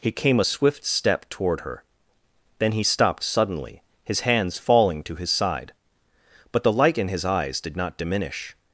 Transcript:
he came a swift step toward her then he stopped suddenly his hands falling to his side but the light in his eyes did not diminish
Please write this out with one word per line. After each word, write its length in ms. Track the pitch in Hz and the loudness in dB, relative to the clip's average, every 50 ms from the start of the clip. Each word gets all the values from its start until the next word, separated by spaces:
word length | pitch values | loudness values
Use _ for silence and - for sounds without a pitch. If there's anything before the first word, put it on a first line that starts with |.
he 100 | - 113 | -2 -4
came 280 | - - - 143 131 117 | -4 0 2 4 4 4
a 60 | 95 | 2
swift 400 | - - - 139 143 - - - | 0 0 2 2 2 2 0 -8
step 420 | - - - - 110 92 - - _ | -6 -6 0 2 0 0 0 -4 _
toward 320 | - - 98 90 82 73 | -8 -4 -2 -2 -2 -2
her 240 | - 67 64 - _ _ _ _ _ _ _ _ _ _ _ _ _ _ _ _ | -4 -10 -12 -12 _ _ _ _ _ _ _ _ _ _ _ _ _ _ _ _
then 140 | 110 110 | 0 0
he 100 | 110 110 | 2 0
stopped 400 | 107 - - - 117 95 82 - | 0 -2 2 2 2 2 2 -2
suddenly 600 | - - - 113 110 98 90 76 64 57 53 - _ _ _ _ _ | -6 -2 0 0 0 0 -2 -6 -6 -8 -12 -18 _ _ _ _ _
his 160 | - 104 - | -6 -6 -2
hands 380 | - 123 120 113 98 90 - - | 0 0 2 2 0 -2 -4 -6
falling 440 | - - 120 117 110 95 80 76 76 | 2 4 6 6 6 4 0 -4 -8
to 120 | - 82 | -10 -8
his 140 | 82 90 - | -6 -4 -2
side 420 | - - 104 92 80 64 64 - _ _ _ _ _ _ _ _ _ _ _ _ _ - _ _ | -2 0 0 -2 -2 -4 -8 -14 _ _ _ _ _ _ _ _ _ _ _ _ _ -20 _ _
but 120 | - 120 - | -4 2 2
the 80 | 120 | 2
light 260 | 104 117 139 165 156 120 | 4 4 4 4 4 0
in 100 | 98 90 | -2 -2
his 160 | 95 85 87 | -2 -2 -2
eyes 360 | 92 95 90 76 69 67 - | 0 0 0 -2 -2 -6 -8
did 160 | - 76 76 | -8 -6 -6
not 220 | 87 90 85 - - | -4 -6 -6 -6 -6
diminish 580 | 82 85 95 101 90 69 - - - - - _ _ _ | -4 -2 -2 -2 -2 -4 -8 -10 -12 -14 -16 _ _ _